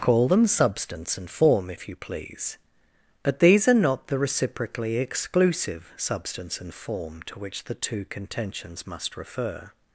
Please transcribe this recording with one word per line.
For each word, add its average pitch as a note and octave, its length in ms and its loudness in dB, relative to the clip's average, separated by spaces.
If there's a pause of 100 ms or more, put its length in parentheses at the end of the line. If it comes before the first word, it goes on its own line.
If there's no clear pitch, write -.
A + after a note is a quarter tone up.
Call A#2+ 260 4
them G#3 200 6
substance F#2+ 680 0
and F#2 140 -10
form A2 400 4
if - 180 -12
you F#2 80 -10
please, - 600 -10 (640)
but - 180 -2
these G3 280 8
are B3 80 8
not D3 320 2
the C#3 100 0
reciprocally A#2+ 800 -2
exclusive C3+ 1000 0
substance - 640 -6
and F2 140 -10
form E2 540 -8
to - 120 -14
which G2+ 260 -10
the A#2 100 -6
two G2+ 320 -6
contentions G2 800 -8
must F2 280 -8
refer. E2+ 580 -8 (220)